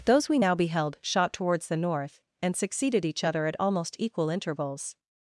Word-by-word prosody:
Those 270 +6 +6
we 305 -3 +4
now 185 -7 +5
beheld 165 -4 0
shot 180 -2 +2
towards 175 -3 -1
the 165 - -2
north, 155 -4 -3 0.2
and 180 0 0
succeeded 215 +1 +1
each 165 +3 -2
other 160 -1 +1
at 155 - -2
almost 185 -4 0
equal 185 -8 -1
intervals. 155 -5 -4
175 Hz, 185 wpm, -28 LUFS, 160-195 Hz, 0.2 s, Those